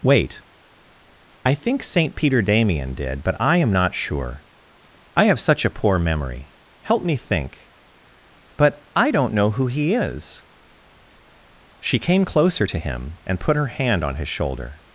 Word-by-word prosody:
Wait. - - +3 1.0
I 130 - +4
think 240 - -2
Saint 165 -5 +3
Peter 135 -6 +2
Damian 100 -11 +1
did, 65 +1 -6
but 95 - -1
I 170 - +3
am 150 -11 +2
not 90 -1 +2
sure. 70 -1 -5 0.7
I - - +6
have - - +4
such - - +4
a - - +3
poor 100 -4 0
memory. 75 -5 -4 0.3
Help 225 -1 0
me 170 -4 0
think." 80 - -5 0.9
"But 145 0 +3
I 270 +6 +4
don't 115 - +1
know 105 0 +2
who 130 +4 -1
he 150 - 0
is!" 245 - -3 1.4
She - - 0
came 185 +2 +2
closer 160 - +3
to 95 -4 -2
him 70 +2 -8
and 95 -1 -3
put 150 +9 +1
her 150 -2 0
hand 120 - -1
on 70 -1 -4
his 75 -1 -6
shoulder. 65 +1 -5
105 Hz, 160 wpm, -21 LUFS, -, 1.4 s, I